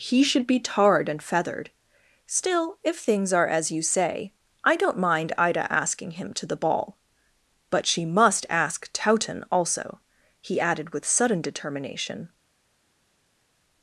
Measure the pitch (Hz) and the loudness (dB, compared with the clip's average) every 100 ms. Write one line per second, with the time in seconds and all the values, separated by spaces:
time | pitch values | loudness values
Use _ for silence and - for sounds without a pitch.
0 | - 247 277 285 247 254 - - 202 165 | 2 4 6 4 2 0 2 4 6 6
1 | 147 151 - 175 175 - - _ _ _ | 2 -6 -2 -2 0 -6 -10 _ _ _
2 | _ _ - - 370 349 330 403 311 330 | _ _ -6 -4 0 0 -2 -4 -4 -2
3 | - 208 190 180 165 160 160 160 160 190 | 0 0 2 2 4 0 0 -2 0 0
4 | 175 - 196 _ _ _ 269 339 370 196 | 0 -2 -10 _ _ _ 0 2 0 0
5 | 180 160 160 - 175 165 - 151 - - | 0 0 -2 0 0 0 0 -2 -2 -6
6 | - 165 - - 160 156 160 - - - | -10 -12 -10 -10 -8 -2 0 0 -4 -12
7 | _ _ _ _ _ _ _ - - - | _ _ _ _ _ _ _ 0 0 -2
8 | 165 180 226 - - 165 156 - - - | 0 6 6 4 -2 -2 -2 -4 -10 -2
9 | 214 220 - 90 - 180 170 - - - | 2 2 0 -8 -2 0 0 -4 -6 -14
10 | _ _ _ _ - 185 170 156 156 147 | _ _ _ _ -4 -2 0 -2 -4 -6
11 | - - 240 185 147 - 151 139 135 - | -2 2 2 0 -2 -8 -8 -8 -8 -8
12 | - - 170 _ _ _ _ _ _ _ | -8 -8 -12 _ _ _ _ _ _ _
13 | _ _ _ _ _ _ _ _ | _ _ _ _ _ _ _ _